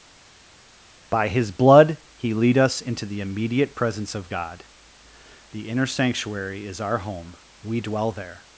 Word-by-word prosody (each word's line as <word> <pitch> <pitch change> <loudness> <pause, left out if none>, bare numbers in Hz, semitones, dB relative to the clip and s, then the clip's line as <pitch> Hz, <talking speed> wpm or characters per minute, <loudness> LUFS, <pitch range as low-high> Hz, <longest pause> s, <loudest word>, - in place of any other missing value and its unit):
By 110 -2 +1
His 115 -4 -1
blood 145 - +8 0.2
He 120 -3 -4
lead 120 +4 +3
us 130 -1 +3
into 115 -3 -7
the 100 0 -8
immediate 115 +8 -2
presence 110 -3 -4
of 95 -4 -10
God. 85 0 -8 0.9
The 105 0 -12
inner 130 +4 -1
sanctuary 105 -7 -3
is 95 -3 -11
our 120 - -2
home, 90 -6 -12 0.3
we 115 +2 -4
dwell 110 +1 -4
there. 90 -5 -14
110 Hz, 145 wpm, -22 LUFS, 100-125 Hz, 0.9 s, blood